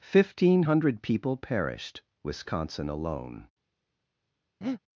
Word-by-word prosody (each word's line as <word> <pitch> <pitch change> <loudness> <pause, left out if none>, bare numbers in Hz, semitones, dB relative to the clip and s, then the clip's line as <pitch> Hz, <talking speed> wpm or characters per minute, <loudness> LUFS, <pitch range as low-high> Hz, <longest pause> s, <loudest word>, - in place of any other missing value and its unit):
Fifteen 185 -2 +5
hundred 155 -8 +3
people 125 +3 -1
perished 130 - -5 0.2
Wisconsin 80 -1 -5
alone. 75 -5 -7
120 Hz, 75 wpm, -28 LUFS, -, 0.2 s, Fifteen